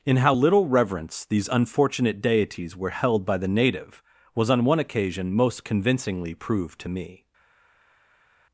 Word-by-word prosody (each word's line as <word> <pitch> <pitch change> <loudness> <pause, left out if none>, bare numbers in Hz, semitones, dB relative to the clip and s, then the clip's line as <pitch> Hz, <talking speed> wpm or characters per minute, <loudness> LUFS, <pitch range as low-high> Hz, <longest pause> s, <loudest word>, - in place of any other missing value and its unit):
In 130 -2 +3
how 140 +2 +5
little 155 +10 +5
reverence 100 - -1
these 105 -2 -1
unfortunate 125 -3 +1
deities 100 -6 -1
were 95 0 -5
held 110 -6 0
by 100 -2 0
the 95 +1 -4
native 120 +6 0 0.3
was 115 +1 0
on 125 -2 +4
one 155 +6 +4
occasion 95 - -3
most 120 +1 +1
convincingly 105 -6 -2
proved 90 -2 -5
to - - -10
me. 90 0 -10
110 Hz, 150 wpm, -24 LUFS, 95-125 Hz, 0.3 s, how